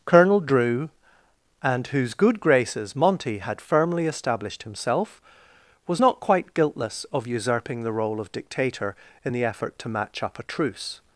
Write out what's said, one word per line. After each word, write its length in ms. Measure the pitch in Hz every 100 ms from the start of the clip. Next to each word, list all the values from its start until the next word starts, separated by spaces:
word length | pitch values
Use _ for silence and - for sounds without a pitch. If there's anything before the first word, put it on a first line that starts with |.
Colonel 340 | - 175 185 202
Drew, 500 | 147 135 120 120 156 _ _ _ _ _ _ _
and 240 | 139 127 123
whose 260 | 143 123
good 260 | - 208 220
graces 560 | 165 131 113 123 104
Monty 440 | 131 175 190 135 104
had 220 | 104 107
firmly 460 | - 156 165 170 160
established 560 | - 139 113 104 -
himself, 560 | 110 104 - 120 107 - _ _ _ _ _ _ -
was 140 | 175
not 200 | 247 -
quite 340 | - 185 -
guiltless 520 | - 151 - 110 - -
of 140 | 143 117
usurping 560 | 120 107 120 - 120
the 80 | 113
role 300 | 110 110 110
of 100 | 101
dictator 640 | - - - 131 - 101 - - _
in 80 | 135
the 120 | 123
effort 340 | 117 104 113 -
to 100 | 123
match 320 | 107 104 -
up 160 | 107 -
a 40 |
truce. 560 | - - 143 - - - _